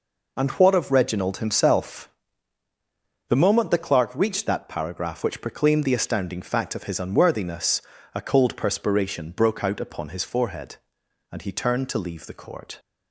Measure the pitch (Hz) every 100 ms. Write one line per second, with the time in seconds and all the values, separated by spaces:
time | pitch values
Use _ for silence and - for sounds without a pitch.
0 | _ _ _ - 135 - 185 190 147 135
1 | 123 104 95 - 110 - 151 107 - -
2 | - _ _ _ _ _ _ _ _ _
3 | _ _ _ 131 180 226 190 175 - 131
4 | 117 127 214 - - 92 - - 80 87
5 | 85 80 110 - 113 - 151 151 139 120
6 | - 107 92 90 - 120 98 104 - 95
7 | 92 107 175 117 90 85 - - - -
8 | - 107 - 139 127 - 104 - 107 101
9 | 98 - 80 87 113 107 98 101 82 -
10 | 78 90 - 123 117 85 67 - _ _
11 | _ _ _ 87 98 - 127 123 131 107
12 | 87 82 - - - 71 - - _ _
13 | _